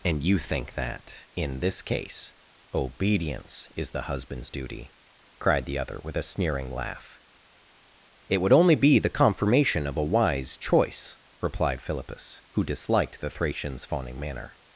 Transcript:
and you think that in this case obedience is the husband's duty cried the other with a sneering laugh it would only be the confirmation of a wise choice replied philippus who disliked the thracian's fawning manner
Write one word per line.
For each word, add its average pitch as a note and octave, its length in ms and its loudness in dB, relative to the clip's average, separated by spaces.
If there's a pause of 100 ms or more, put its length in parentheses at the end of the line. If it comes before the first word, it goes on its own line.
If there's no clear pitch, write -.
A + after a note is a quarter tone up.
and D#2 200 2
you F#2+ 140 4
think D2 360 -4
that - 520 -8 (100)
in C#3+ 240 -2
this - 220 0
case - 520 -6 (400)
obedience D#2 1000 -2
is - 160 -4
the C2+ 120 -6
husband's C2+ 460 -6
duty A#1 460 -10 (420)
cried D2+ 300 2
the C#2 100 -2
other A#1+ 260 -6
with D#2 140 -6
a D2+ 60 0
sneering C#2 460 0
laugh B1+ 520 -8 (1040)
it F#2+ 120 2
would F#2+ 140 6
only E3 220 8
be C3 220 6
the - 180 2
confirmation A2 680 4
of C#2+ 120 -2
a D2+ 80 2
wise D#2 520 0
choice - 600 0 (220)
replied D2 440 0
philippus - 580 -6 (100)
who G#2 120 0
disliked D#2 580 0
the D2 80 -4
thracian's C#2+ 560 -4
fawning C2 340 -6
manner C2 380 -8 (180)